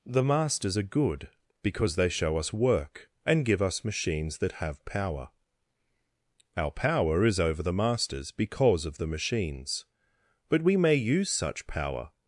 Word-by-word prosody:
"The 130 +1 +2
masters 140 -8 +1
are 105 - +1
good 100 - -1 0.3
because - - -1
they 90 -1 +3
show 80 -3 0
us 80 0 -2
work 110 - 0 0.2
and 155 -2 +4
give 105 -3 +3
us 95 0 -1
machines 80 -7 -3
that - - -1
have 75 -2 -7
power. 95 -10 -5 1.3
Our - - -1
power 80 +6 +2
is 105 -5 +3
over 80 0 +1
the 90 0 -1
masters 100 - -1
because - - +2
of - - -8
the 85 - -4
machines. 80 - -3 0.6
But 160 +1 +3
we 185 +3 +5
may 160 -4 +6
use 145 - +2
such - - -2
power. 70 -4 -5
95 Hz, 155 wpm, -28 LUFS, 80-125 Hz, 1.3 s, may